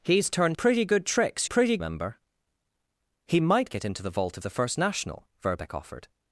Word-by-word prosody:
He's 185 +3 +3
turned 170 -3 +2
pretty 240 +4 +3
good 200 -1 +2
tricks, 235 - +1
pretty 240 -2 +3
remember." 80 - -7 1.1
"He 170 - +4
might 200 +9 +3
get - - -7
into 95 -2 -6
the 100 - -6
vault 90 0 -3
of 95 - -12
the 100 - -6
First 125 +5 -2
National," 195 +4 -2
Verbeck - - -4
offered. - - -11
175 Hz, 180 wpm, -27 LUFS, -, 1.1 s, He